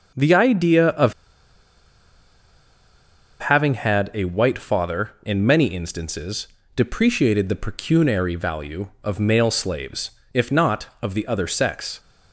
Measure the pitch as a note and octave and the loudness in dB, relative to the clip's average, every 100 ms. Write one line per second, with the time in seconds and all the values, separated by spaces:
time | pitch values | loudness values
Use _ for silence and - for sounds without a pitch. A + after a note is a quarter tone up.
0 | _ C3 D3 F3+ B3 G3+ E3+ E3 E3 - | _ -2 4 6 6 4 4 4 4 4
1 | A#2 - _ _ _ _ _ _ _ _ | 0 0 _ _ _ _ _ _ _ _
2 | _ _ _ _ _ _ _ _ _ _ | _ _ _ _ _ _ _ _ _ _
3 | _ _ _ _ - D3 D3 B2 A2+ G2+ | _ _ _ _ 0 2 2 0 2 0
4 | G2 G#2+ F2+ F2+ B2 - - G2+ E2+ E2+ | 0 -4 -4 2 0 0 -2 -2 0 -4
5 | A2 _ - G2 G#2+ D#3+ B2 F2+ E2 - | -6 _ -4 0 4 4 2 -2 -8 -8
6 | D#2+ - E2 G#2+ - _ _ - A#2+ - | -8 -8 -8 -10 -12 _ _ -2 -2 2
7 | A#3 - B2+ G#2 F#2+ G2 - - - D#3+ | 0 2 2 2 0 -4 -6 -8 0 2
8 | D3+ G2+ F#2 F2 F2 D#2 D2 D#2+ G2 _ | 2 0 -2 -4 -6 -6 -8 -10 -10 _
9 | G#2 G2+ G#2+ A2+ A#2 - F#2+ D#2 C2+ - | -8 -2 2 4 2 0 -4 -6 -8 -10
10 | - _ _ B2+ - C#3+ D#3+ G#2+ - _ | -12 _ _ -4 0 0 0 -2 -8 _
11 | G#2+ G2 G#2+ G#2 E2+ - B2 - - - | -6 -4 -4 -4 -2 -2 -2 -4 -12 -14
12 | _ _ _ | _ _ _